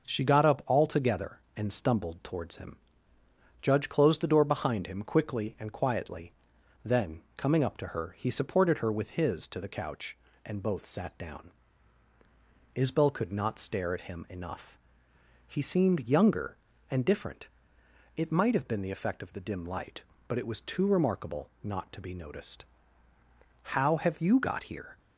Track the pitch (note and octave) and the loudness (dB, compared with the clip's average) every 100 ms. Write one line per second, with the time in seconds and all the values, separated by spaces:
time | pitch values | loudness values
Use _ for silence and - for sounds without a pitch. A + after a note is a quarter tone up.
0 | - - C3 C#3+ D3+ C#3 - C3+ D#3 D3+ | -4 -2 4 6 6 2 2 4 4 2
1 | B2 F#2+ F#2+ - _ - G#2+ - C3+ A2+ | 2 0 -4 -10 _ -6 -4 0 2 2
2 | E2+ E2+ - F2+ E2 - F2+ - _ _ | 0 -8 -10 -8 -6 -8 -10 -16 _ _
3 | _ _ _ _ _ _ - C#3 - - | _ _ _ _ _ _ 2 2 2 6
4 | D3 D#3+ D#3+ D3+ D3 D3 C#3 A2 F2+ F#2+ | 6 6 2 4 4 2 0 0 -2 -8
5 | G#2 D#3 D#3 B2 G#2+ - A2 - C3+ G#2+ | 0 0 0 -4 -6 -8 -12 -2 0 0
6 | - E2+ E2+ _ _ _ _ _ G#2+ B2 | -4 -12 -14 _ _ _ _ _ 0 0
7 | F2+ D#2 _ - C3+ D#3+ A#2 - F#2+ E2+ | 0 -8 _ -4 0 2 0 -4 -8 -6
8 | E2 - B2+ - D3+ F#3 F3+ D#3 A2+ G#2+ | -8 -6 -4 -2 0 2 2 2 0 -2
9 | G#2 - D3+ D#2+ - F#2 F#2+ - D#2+ C#2+ | -4 -2 -2 -2 -6 -8 -8 -6 -8 -8
10 | - - _ _ - G#2 G#2+ F#2 - - | -12 -14 _ _ -10 -6 -4 -4 -4 -6
11 | F2 _ E2+ D2 F2+ _ _ _ _ _ | -8 _ -12 -12 -16 _ _ _ _ _
12 | _ _ _ _ _ _ _ B2+ C3 - | _ _ _ _ _ _ _ -2 0 4
13 | C#3+ C#3 F2 G2+ G#2+ - - G#2 F2+ F2+ | 2 2 -4 -2 -2 -2 -4 -2 -2 -4
14 | - F2 - F2+ F2 - - - _ _ | -6 -12 -12 -10 -10 -12 -16 -20 _ _
15 | _ _ _ _ _ - C#3 F3+ F#3 F3 | _ _ _ _ _ -2 2 4 4 2
16 | A2+ D3 G#3+ - C2+ - _ _ _ B2+ | 4 6 6 4 -6 -12 _ _ _ 0
17 | B2 G3+ - - - _ _ _ _ _ | 2 0 -2 -12 -18 _ _ _ _ _
18 | _ - D#3+ E3 A3 A3+ - A2 F#2+ F#2+ | _ -6 0 2 2 0 0 -4 -4 -4
19 | G#2+ - F#2+ G2+ F#2 F#2 E2+ F#2 - - | -4 -6 -10 -10 -6 -6 -4 -6 -8 -14
20 | _ _ _ A#2+ A2 A2 - - G3 G3 | _ _ _ -4 -4 -6 -6 0 2 4
21 | C#3 F#2+ E2 D#2 - _ G#2+ F#2+ - - | 2 0 -6 -8 -10 _ -6 -6 -8 -12
22 | F2+ F2+ D#2 - - - - _ _ _ | -10 -10 -10 -12 -12 -14 -18 _ _ _
23 | _ _ _ _ _ _ - C3+ C#3 D#3+ | _ _ _ _ _ _ -6 0 2 2
24 | F3 D#3 E3+ C4 - - - D2 - - | 0 0 4 4 2 -4 -8 -12 -12 -20
25 | _ | _